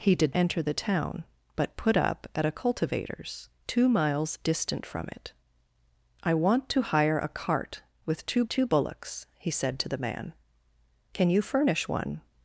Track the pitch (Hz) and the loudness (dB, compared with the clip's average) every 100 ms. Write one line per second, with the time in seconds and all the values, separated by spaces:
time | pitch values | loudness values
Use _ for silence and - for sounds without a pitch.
0 | 202 180 151 180 180 - 151 - - 185 | 4 4 2 2 0 0 -2 -4 -2 -2
1 | - - - _ _ - - - 220 - | -2 -6 -12 _ _ -4 -4 0 2 4
2 | - - - - 156 - 247 240 - 113 | 2 0 -6 -2 -2 0 -4 0 -2 -2
3 | - - - - - _ - 240 254 220 | -6 -10 -12 -14 -18 _ -4 2 4 4
4 | 151 143 156 - - 160 - - - - | 2 2 -2 -2 0 0 -2 -6 -6 -8
5 | - - - _ _ _ _ _ _ _ | -8 -12 -16 _ _ _ _ _ _ _
6 | _ _ 180 165 170 247 262 269 233 156 | _ _ 0 4 4 2 2 -2 2 2
7 | 151 156 - - - 160 - - _ _ | 4 2 -2 -6 -2 -2 -2 -14 _ _
8 | - 160 - 240 233 - 262 151 135 - | -4 -4 -2 -2 0 0 4 4 2 -6
9 | - - - _ 165 - 131 131 - 143 | -12 -14 -16 _ -4 -2 -2 -2 -4 -4
10 | 120 - - - _ _ _ _ _ _ | -4 -6 -10 -14 _ _ _ _ _ _
11 | _ - 180 185 - 269 285 160 - - | _ 0 4 4 2 2 2 0 -2 -4
12 | - 151 _ _ | -4 -8 _ _